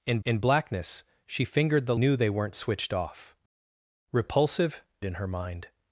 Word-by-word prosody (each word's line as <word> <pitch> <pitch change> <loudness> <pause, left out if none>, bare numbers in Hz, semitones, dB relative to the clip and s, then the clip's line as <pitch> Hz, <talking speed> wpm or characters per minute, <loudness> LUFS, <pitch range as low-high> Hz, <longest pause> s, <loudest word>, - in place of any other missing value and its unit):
In 120 -2 +1
in 115 -2 +1
blackness, 125 - +2 0.2
she 130 - -2
fingered 150 0 +2
the 120 -1 +1
knew 135 +2 +4
they 115 -4 +2
weren't 105 0 -3
switched - - 0
off. - - -6 0.8
"Repulsive!" 145 - +2 0.2
in 95 -2 -5
her 95 +2 -6
mind. 90 -1 -8
120 Hz, 150 wpm, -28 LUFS, 100-140 Hz, 0.8 s, knew